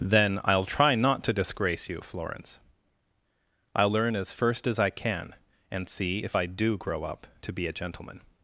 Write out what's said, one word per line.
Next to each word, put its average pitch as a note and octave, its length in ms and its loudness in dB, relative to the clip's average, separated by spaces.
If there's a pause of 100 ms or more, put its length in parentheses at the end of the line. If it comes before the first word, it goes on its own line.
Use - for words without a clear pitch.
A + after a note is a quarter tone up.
"Then G2+ 400 4
I'll F#2+ 200 4
try C#3+ 320 4
not B2 300 2
to B2+ 60 2
disgrace F#2+ 560 -2
you, E2 140 -6
Florence. - 580 -10 (1160)
I'll G#2 160 4
learn A2+ 240 2
as F#2+ 160 -2
first A#2+ 340 0
as A#2 140 0
I G2+ 100 4
can, - 460 -4 (340)
and F#2 180 -4
see F#2+ 380 -2
if - 140 -2
I F2+ 100 4
do G2+ 320 0
grow D#2+ 260 -4
up - 220 -8 (180)
to - 100 -6
be F2+ 160 -4
a D#2 40 -6
gentleman." - 480 -10 (240)